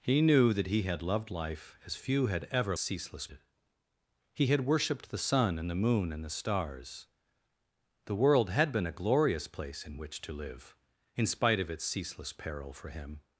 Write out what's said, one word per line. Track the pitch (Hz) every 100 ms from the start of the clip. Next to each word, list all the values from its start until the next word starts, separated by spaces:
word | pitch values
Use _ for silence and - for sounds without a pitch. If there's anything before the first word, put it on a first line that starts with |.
He | - 143
knew | 160 143 120
that | 101 92
he | 107
had | 92 85
loved | 85 107 110
life | 87 80 78 - -
as | -
few | - - 139
had | 123 90
ever | - 127 104 87
ceaseless | - 90 - 76 -
it. | 73 _ _ _ _ _ _ _ _ _
He | - 131
had | 139 131
worshipped | 156 - 139 -
the | 98
sun | - 139 107 80
and | 87
the | 87
moon | 113 117 87
and | 78
the | 78
stars. | - - 101 78 65 67 - - _ _ _ _ _ _ _ _ _ -
The | 101
world | 139 139 98
had | 104 156
been | 113 85
a |
glorious | 80 95 135 151 80 -
place | - 73 71 -
in | 71
which | 73 -
to | -
live, | 73 71 64 - _ _ _ _ -
in | 110
spite | - 120 104
of | 85
its | 80
ceaseless | - 101 87 - 76
peril | - - 73 69
for | 69 80
him. | 78 71 76 _